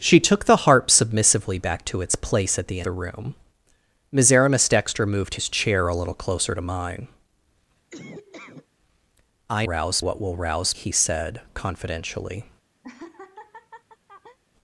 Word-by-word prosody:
She 170 - +8
took 205 +5 +2
the 235 - +7
harp 130 -8 +4
submissively 110 -4 +5
back 85 -2 -6
to - - -6
its - - -1
place 95 -1 -2
at 95 - -6
the 95 -3 -8
the 90 - -5
room. 90 0 -11 0.7
Miserrimus 130 0 +5
Dexter 115 0 0
moved 100 -2 -4
his - - -4
chair 90 -3 0
a 85 - -3
little 90 +1 -6
closer - - -4
to 80 - -9
mine. 90 +6 -9 2.4
"I 105 0 -2
rouse 85 +1 -2
what - - -5
will 95 -5 -8
rouse," 85 +1 -2
he - - -9
said, - - 0
confidentially. 90 +5 -9
95 Hz, 125 wpm, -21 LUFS, 90-115 Hz, 2.4 s, She